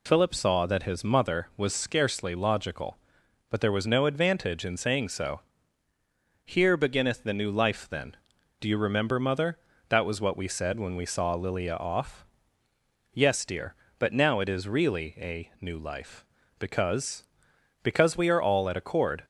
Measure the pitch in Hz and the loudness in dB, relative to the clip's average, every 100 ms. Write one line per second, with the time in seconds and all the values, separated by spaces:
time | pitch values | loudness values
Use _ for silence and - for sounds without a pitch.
0 | - 160 180 - 101 92 87 95 - 87 | 4 4 4 2 2 2 2 0 0 -4
1 | 101 131 110 85 - - 101 - - 160 | 2 2 2 -2 -4 -4 -2 -2 -2 0
2 | 139 - 92 87 104 107 92 - - - | 0 -2 -6 -2 0 0 -2 -8 -10 -10
3 | _ _ _ _ _ 110 110 98 101 120 | _ _ _ _ _ 0 0 0 2 2
4 | 147 143 175 190 92 87 92 90 120 139 | 2 2 0 0 -4 -4 -6 -4 -2 -2
5 | 104 - 73 73 _ _ _ _ _ _ | -2 -4 -6 -6 _ _ _ _ _ _
6 | _ _ _ _ - 170 185 170 143 131 | _ _ _ _ -4 2 4 4 2 2
7 | 127 117 110 101 104 104 110 101 - 78 | 0 0 -4 -2 0 2 0 0 -8 -10
8 | 65 - _ _ _ _ 107 107 107 104 | -10 -16 _ _ _ _ -2 0 2 0
9 | 113 127 131 135 165 165 _ _ _ 113 | 0 0 0 0 -2 -4 _ _ _ 2
10 | 98 101 101 92 95 - 90 113 95 90 | 2 0 -2 -2 -4 -2 -2 -2 -4 -4
11 | 87 - 87 87 92 92 87 82 87 95 | -4 -2 -2 -2 -2 -4 -4 -4 -4 -4
12 | 147 - - _ _ _ _ _ _ _ | -4 -16 -20 _ _ _ _ _ _ _
13 | _ 117 139 - - 87 73 - _ _ | _ 4 4 4 -4 -6 -8 -12 _ _
14 | 113 123 147 113 98 95 98 123 165 90 | 0 4 2 2 0 -2 -2 0 0 -2
15 | 78 - 87 82 82 _ 92 82 76 69 | -6 -10 -8 -8 -10 _ -8 -8 -8 -10
16 | - - _ _ _ _ 95 - 90 113 | -12 -20 _ _ _ _ -4 0 0 0
17 | - - _ _ _ _ _ _ 139 - | -4 -12 _ _ _ _ _ _ 0 4
18 | 160 170 170 170 101 98 95 90 - 165 | 4 4 2 4 4 2 2 -4 -2 0
19 | 104 76 | 0 -2